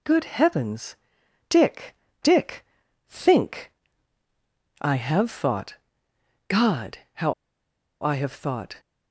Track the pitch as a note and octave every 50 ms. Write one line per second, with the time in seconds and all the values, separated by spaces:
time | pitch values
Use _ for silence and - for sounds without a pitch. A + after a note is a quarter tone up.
0 | _ - D#4 E4 - - - - D4 E4+ - D#3 A#2+ G#2+ G#2+ A#2 - - - _
1 | _ _ _ _ _ _ _ _ _ _ - E4+ D4 - - - - - _ _
2 | _ _ _ _ - - F4+ E4 - - - - _ _ _ _ _ _ _ _
3 | _ _ - - - F4+ F#4 B3+ A#2 - - - - _ _ _ _ _ _ _
4 | _ _ _ _ _ _ _ _ _ _ _ _ _ _ _ _ - D3 C#3 B2+
5 | A#2 B2+ D3+ F3+ A#3 A#3 - - - C3+ A2+ G2 - - - _ _ _ _ _
6 | _ _ _ _ _ _ _ _ _ _ F#3+ G#3 A#3+ A3+ E3+ B2 G#2+ - - -
7 | _ _ _ - E3 D#3 - _ _ _ _ _ _ _ _ _ _ _ _ _
8 | - D3+ D3 C3 C#3+ C3+ - - - D3 C3 A#2 F#2+ - - - _ _ _ _
9 | _ _